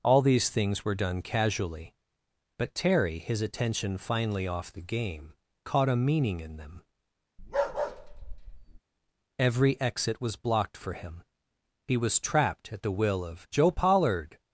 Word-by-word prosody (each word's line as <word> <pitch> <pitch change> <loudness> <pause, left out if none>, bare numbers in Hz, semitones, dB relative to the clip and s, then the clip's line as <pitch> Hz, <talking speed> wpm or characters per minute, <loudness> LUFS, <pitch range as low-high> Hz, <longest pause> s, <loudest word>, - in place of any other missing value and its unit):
All 130 +3 +7
these 130 -3 +5
things 100 -3 -1
were 105 -1 -1
done 90 -3 -2
casually, 95 -7 -2 0.6
but - - -4
Terry, 160 - +2
his 110 +6 -3
attention 110 -3 -2
finally 105 -3 -2
off 90 +1 -6
the - - -13
game, 85 -5 -6 0.3
caught 135 -1 +2
a 130 - +3
meaning 125 - +1
in 80 -1 -12
them. 80 +3 -16 2.6
Every 130 +2 +3
exit 115 -2 -1
was 115 -6 -3
blocked 110 -4 -1
for - - -8
him. 85 0 -13 0.6
He 125 - +2
was 115 -3 +3
trapped - - +1
at 110 -1 -11
the 105 - -1
will 95 -2 0
of 85 +2 -13
Joe 160 +5 +5
Pollard! 165 - +2
110 Hz, 140 wpm, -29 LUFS, 90-125 Hz, 2.6 s, All